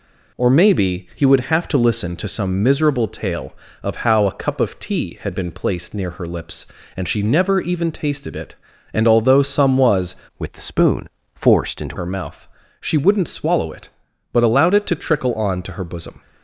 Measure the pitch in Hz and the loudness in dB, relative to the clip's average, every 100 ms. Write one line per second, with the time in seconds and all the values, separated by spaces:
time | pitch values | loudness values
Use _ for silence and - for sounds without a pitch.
0 | _ _ _ - 123 135 208 139 95 90 | _ _ _ 0 4 6 6 4 2 -2
1 | - - 135 135 - 160 - 131 117 110 | -8 0 4 4 2 -4 0 2 2 0
2 | 87 87 98 - 95 92 117 139 156 127 | -4 -6 -6 -4 -2 0 2 2 0 0
3 | 110 - 101 85 67 - - - 98 - | -4 -4 -4 -4 -8 -14 -20 -8 -6 -2
4 | 117 110 101 - - - 113 - - 196 | 2 2 2 0 -6 -2 -4 -4 -4 -4
5 | 92 - 101 95 87 - 117 90 - 104 | -4 -6 -6 -4 -6 -4 -4 -4 -6 -4
6 | 92 82 85 85 - - - - - - | -6 -6 -6 -6 -6 -8 -8 -16 -14 -8
7 | 90 107 104 147 185 190 - 175 170 - | -4 -2 2 2 2 0 -2 -2 -4 -2
8 | 147 147 - 151 - - _ _ _ 113 | -4 -4 -8 -10 -12 -16 _ _ _ 0
9 | 113 113 117 135 139 - 135 131 127 98 | 4 4 6 4 4 2 2 4 4 2
10 | 90 - - _ 78 - - - 170 64 | -2 -8 -20 _ -8 -6 -4 2 2 2
11 | - _ _ _ 127 95 - - 73 - | -6 _ _ _ 4 4 2 -8 -8 -6
12 | 87 95 73 - - - _ _ - 151 | -6 -6 -8 -12 -20 -20 _ _ -2 2
13 | 151 208 160 - 160 170 82 - - _ | 2 2 -2 -4 0 0 -2 -8 -16 _
14 | _ _ _ 120 113 123 170 202 202 165 | _ _ _ 2 2 4 4 2 0 -6
15 | - 151 127 - 104 90 90 87 87 87 | -2 0 0 -2 -2 -2 -6 -8 -6 -6
16 | - - _ _ | -8 -12 _ _